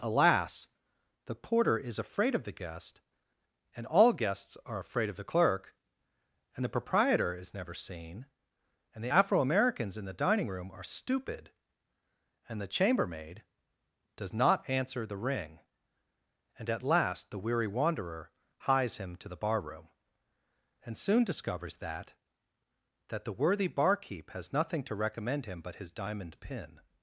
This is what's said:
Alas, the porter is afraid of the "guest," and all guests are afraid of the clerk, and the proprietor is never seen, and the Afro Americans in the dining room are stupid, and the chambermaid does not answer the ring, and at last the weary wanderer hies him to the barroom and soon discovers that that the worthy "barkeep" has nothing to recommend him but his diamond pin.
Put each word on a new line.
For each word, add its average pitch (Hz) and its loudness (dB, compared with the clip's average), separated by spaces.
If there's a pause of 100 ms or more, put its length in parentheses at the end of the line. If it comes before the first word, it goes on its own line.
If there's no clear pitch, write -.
Alas, 117 4 (580)
the 120 -4
porter 226 2
is 113 -4
afraid 220 0
of 139 -2
the 104 -6
"guest," - -8 (760)
and 117 -8
all 214 8
guests 107 -2
are 110 -4
afraid 107 0
of 98 -6
the 101 -8
clerk, 127 2 (800)
and 127 0
the 120 -4
proprietor 147 2
is 90 -12
never 87 -6
seen, 85 -8 (680)
and 110 -6
the 123 -2
Afro 175 4
Americans 131 2
in 104 -6
the 95 -6
dining 165 0
room 92 -4
are 92 -12
stupid, - -4 (960)
and 110 -4
the 98 -4
chambermaid 98 0 (720)
does 95 -6
not 135 2
answer 131 -2
the 101 -6
ring, 95 -4 (1000)
and 113 -6
at 110 -2
last 135 0
the 104 -6
weary 113 0
wanderer 101 -2 (280)
hies 131 2
him 90 -6
to - -14
the 90 -8
barroom 82 -2 (960)
and 113 -6
soon 226 4
discovers 87 -2
that 85 -6 (960)
that 107 -6
the 107 -4
worthy 180 2
"barkeep" 143 0
has 92 -8
nothing 147 0
to - -4
recommend 110 -2
him 90 -6
but 87 -8
his 87 -8
diamond 101 -6
pin. 80 -10 (220)